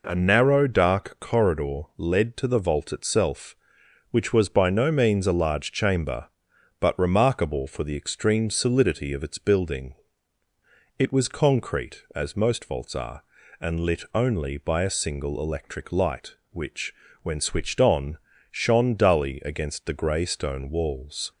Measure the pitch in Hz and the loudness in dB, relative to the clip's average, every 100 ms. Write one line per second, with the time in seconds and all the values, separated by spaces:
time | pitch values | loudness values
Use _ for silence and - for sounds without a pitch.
0 | - 90 90 110 135 143 143 107 90 95 | -2 0 4 6 6 4 4 4 4 2
1 | - - - 120 101 76 71 69 80 - | -2 -16 -2 2 4 2 -4 -6 -12 -6
2 | 82 90 117 - 123 123 90 76 - - | 0 2 0 -2 0 0 2 0 -2 -8
3 | - 110 82 65 - - _ _ _ _ | -2 0 0 -2 -14 -20 _ _ _ _
4 | _ 120 - 117 101 - 92 98 143 151 | _ -2 2 2 4 4 4 2 0 2
5 | 117 101 92 87 80 76 - - 104 90 | 2 2 2 2 0 -2 -6 -2 0 0
6 | 71 60 - _ _ _ _ _ 90 - | -2 -6 -10 _ _ _ _ _ -2 2
7 | 90 95 131 123 78 73 67 - 76 73 | 2 4 4 2 -2 -2 -6 -6 -6 -6
8 | - - 107 107 110 - 120 127 90 78 | -8 -2 2 2 0 0 0 2 0 -2
9 | 73 69 78 - - 98 85 67 65 - | -6 -6 -8 -4 2 2 0 -6 -8 -18
10 | _ _ _ _ _ _ _ _ _ _ | _ _ _ _ _ _ _ _ _ _
11 | 131 135 120 - 147 131 - 71 60 - | 0 0 0 2 4 4 0 -6 -6 -16
12 | _ - 73 - 113 117 - 65 60 69 | _ -6 -6 0 0 -2 -6 -10 -6 -8
13 | 58 62 _ _ - - 85 82 85 85 | -8 -12 _ _ -20 -8 -4 -2 -2 -2
14 | - 107 127 98 69 71 - 82 95 - | -2 -2 0 0 -4 -6 -2 0 0 -2
15 | 80 71 71 71 78 76 _ - - 87 | -4 -4 -6 -4 -4 -6 _ -14 -4 0
16 | 87 64 - _ _ 85 71 - - _ | 0 -2 -14 _ _ -10 -8 -8 -12 _
17 | - _ 85 76 - 82 - - 127 76 | -20 _ -8 -4 -2 -4 -4 2 2 2
18 | 69 78 _ _ _ - - 117 123 107 | -2 -10 _ _ _ -6 2 4 2 4
19 | 101 82 69 67 71 76 76 - - 73 | 4 4 0 -6 -8 -6 -6 -6 -8 -4
20 | 78 78 87 - 73 67 69 82 80 65 | -2 0 -2 -4 -6 -6 -6 -2 -2 -4
21 | 69 - - _ | -10 -12 -12 _